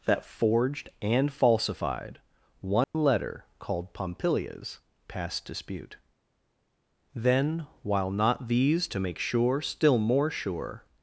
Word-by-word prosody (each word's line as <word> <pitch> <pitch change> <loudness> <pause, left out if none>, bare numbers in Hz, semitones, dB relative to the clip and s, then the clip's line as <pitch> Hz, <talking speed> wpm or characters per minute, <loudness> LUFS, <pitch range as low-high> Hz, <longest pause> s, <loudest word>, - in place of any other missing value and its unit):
that - - +2
forged 120 +6 0
and 130 +7 +2
falsified 120 -5 +1 0.4
One 125 +11 +1
letter 125 -10 +1 0.2
called 85 +2 -5
Pompilia's, 90 -3 -3 0.3
past - - -5
dispute: - - -9 1.2
Then 135 +7 +1 0.2
while 100 -2 0
not 110 +5 +1
these 140 +9 +3
to 95 - -4
make 90 -2 -4
sure 125 +4 +1
still 150 -5 +3
more 130 +8 +2
sure? 95 - -5
120 Hz, 110 wpm, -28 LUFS, 105-140 Hz, 1.2 s, these